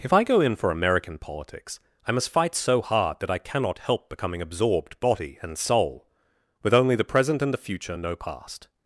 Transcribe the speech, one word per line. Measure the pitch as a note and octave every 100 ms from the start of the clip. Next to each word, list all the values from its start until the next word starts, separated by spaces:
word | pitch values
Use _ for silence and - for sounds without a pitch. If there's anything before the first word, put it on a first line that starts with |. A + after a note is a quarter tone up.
If | C3
I | F#3+
go | A#3 A#3
in | C#3
for | G#2+ F#2+
American | E2 F2+ F2+ - D#2
politics, | - D2+ D2 - - - _ _ -
I |
must | B2 -
fight | E3 E3
so | - - B2+
hard | - A2 F2 D#2
that | -
I | F#2
cannot | - C#3 G2 -
help | - - _
becoming | - F2+ F2
absorbed | E2 E2+ A2+ F2 - -
body | B2 A2 D2+ -
and | E2+ D#2
soul; | - A#2+ D#2+ B1 _ _ _ _ _ _
with | G#2+
only | A#2+ B2+ A#2
the |
present | A2 C3+ C3 D3
and | C#3+
the | B2
future | - F#2 - E2+
no | E2+
past. | E2+ - C2+ - - - _